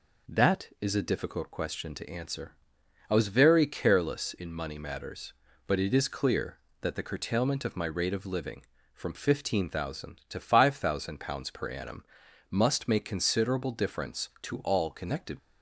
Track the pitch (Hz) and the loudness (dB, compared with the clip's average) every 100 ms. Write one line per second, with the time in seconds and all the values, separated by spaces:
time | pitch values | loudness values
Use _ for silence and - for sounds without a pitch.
0 | _ _ - 90 135 185 - _ 104 101 | _ _ -6 4 4 4 -6 _ 0 0
1 | 87 95 90 87 78 - 80 - 80 73 | 0 -2 -2 -4 -6 -6 -6 -6 -8 -8
2 | - 87 82 - 71 _ _ _ _ _ | -10 -10 -10 -10 -10 _ _ _ _ _
3 | _ 107 101 104 147 165 147 - 117 95 | _ 2 4 6 8 8 4 2 4 6
4 | 80 64 - - 85 82 80 76 73 71 | 4 -4 -8 -8 -8 -6 -6 -6 -6 -8
5 | 67 - - _ _ _ - 95 98 127 | -8 -12 -16 _ _ _ -2 0 4 2
6 | 135 - 135 87 53 - _ _ 90 - | 2 0 0 0 -2 -12 _ _ -4 -4
7 | - - - 117 131 139 117 92 82 80 | -6 -8 -2 0 0 -2 -4 -4 -4 0
8 | 90 95 98 90 78 - - _ _ _ | 0 -2 -4 -4 -6 -12 -18 _ _ _
9 | 76 - - 143 - 107 87 80 69 - | -8 -2 0 0 2 0 0 -2 -4 -6
10 | - - _ 92 - 117 139 139 82 76 | -12 -16 _ -12 4 6 6 2 -2 -2
11 | - 76 - 71 - - - 67 67 - | -6 -10 -8 -8 -8 -8 -8 -8 -10 -12
12 | _ - - _ _ 95 120 - - 107 | _ -20 -20 _ _ 2 2 2 0 0
13 | - 98 - - 113 131 131 117 98 - | 0 -2 0 2 0 0 -2 -2 -2 -2
14 | 65 - - _ - - - 95 80 - | -6 -6 -10 _ -10 -6 0 0 0 -4
15 | 90 151 - 69 _ _ | -4 -4 -6 -12 _ _